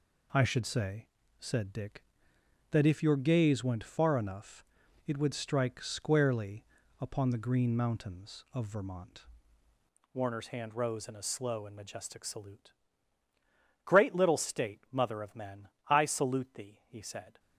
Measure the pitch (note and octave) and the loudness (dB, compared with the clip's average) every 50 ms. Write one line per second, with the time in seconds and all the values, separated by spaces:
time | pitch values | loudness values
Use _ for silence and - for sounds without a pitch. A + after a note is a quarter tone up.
0 | _ _ _ _ _ _ - C#3 B2+ - - B2+ G#2+ - - B2+ G2+ F#2+ G2 A2+ | _ _ _ _ _ _ 2 4 4 4 2 -2 -2 0 -4 -2 -4 -4 -6 -10
1 | - _ _ _ _ _ _ _ - - - A#2+ G2+ G2 G2+ A2+ G2+ G2+ _ - | -14 _ _ _ _ _ _ _ -8 -4 -2 -2 -2 -4 -6 -8 -10 -10 _ -18
2 | _ _ _ _ _ _ _ _ _ _ _ _ _ _ - D3+ C#3+ D#3 D3 - | _ _ _ _ _ _ _ _ _ _ _ _ _ _ 2 4 4 4 4 4
3 | D#3 D3+ D3 C#3 B2+ D3+ E3 E3+ E3 D3+ C#3 A#2 A#2+ B2+ A#2+ A2 - - - - | 2 2 2 2 4 4 4 6 6 6 4 2 2 -2 -2 -2 -4 -6 -2 0
4 | D#3+ D#3+ D3 B2 G#2+ G2 F#2+ G2+ - - - - _ _ _ _ _ _ _ - | 2 4 4 2 0 -2 -6 -10 -14 -18 -20 -20 _ _ _ _ _ _ _ -12
5 | _ - D3 C#3 D3 C#3+ C#3+ - - - D3+ C#3 B2+ B2 - - - - - - | _ -6 -2 0 0 -2 -2 -4 -6 -2 0 0 0 0 -2 -8 -10 -8 -8 -8
6 | - - D#3 D3+ C#3+ C3+ B2 A2+ G#2+ G2 G2+ A2 _ _ _ _ _ _ _ _ | 0 2 4 6 6 4 4 0 -2 -6 -10 -14 _ _ _ _ _ _ _ _
7 | B2+ - - D3 C3 B2+ B2 A2+ G#2+ B2 B2+ B2+ B2 A#2+ A#2 A#2 A#2+ A#2 A#2 G#2+ | -12 -6 -2 0 2 2 0 0 0 0 2 2 2 2 2 0 0 0 -2 -4
8 | - G2+ F2+ F2+ G2 - - - - _ - C3 A2+ G2+ G#2+ G#2+ F#2+ F#2+ F#2 F2+ | -6 -10 -12 -12 -14 -16 -18 -20 -20 _ -8 -8 -8 -6 -6 -8 -8 -6 -8 -10
9 | F2+ - _ - - - - - _ _ _ _ _ _ _ _ _ _ _ _ | -14 -16 _ -20 -20 -20 -20 -20 _ _ _ _ _ _ _ _ _ _ _ _
10 | _ _ _ B2+ B2+ B2 A#2 A2+ A2 - - B2 A#2 A2 G#2+ A#2 B2 A#2 A2+ A2 | _ _ _ -2 -2 -2 -2 -4 -8 -8 -8 -8 -8 -8 -4 -2 -2 -2 -2 -4
11 | G#2 - A2+ G#2 G2+ - - - C3 B2 A#2 G#2+ G#2 G2+ G#2 G2+ G2+ G2 - A2 | -8 -12 -12 -8 -6 -6 -6 -4 -4 -4 -4 -4 -6 -10 -12 -14 -16 -12 -12 -12
12 | - - - - - - - A2+ G2+ G2 G2 _ _ - _ _ _ _ _ _ | -12 -12 -14 -12 -12 -12 -12 -10 -14 -14 -20 _ _ -20 _ _ _ _ _ _
13 | _ _ _ _ _ _ _ _ _ _ _ _ _ _ _ _ _ - E3+ G3 | _ _ _ _ _ _ _ _ _ _ _ _ _ _ _ _ _ 8 8 8
14 | A3+ B3+ F3 F3 F#3 E3+ D3+ C3+ - - - - B2+ G#2 G#2 _ _ _ - C3 | 8 8 4 4 4 4 4 2 -2 -6 -4 -4 -4 -4 -6 _ _ _ 0 0
15 | B2+ A2+ A2+ G#2+ G#2 G2+ - A#2 G#2+ G2 G2 G2+ G2+ - _ _ _ - D3 D3 | 0 0 -2 -8 -8 -10 -12 -14 -14 -14 -14 -16 -20 -20 _ _ _ 2 4 4
16 | D3+ C#3+ - - D3 B2+ C3 C3 B2+ _ _ - G#2 G2+ G#2+ _ _ _ - A2 | 4 2 0 -2 0 0 0 -2 -2 _ _ -16 -16 -16 -20 _ _ _ -18 -14
17 | G#2 - - G#2+ F#2 - _ - _ _ _ | -14 -12 -12 -12 -14 -14 _ -20 _ _ _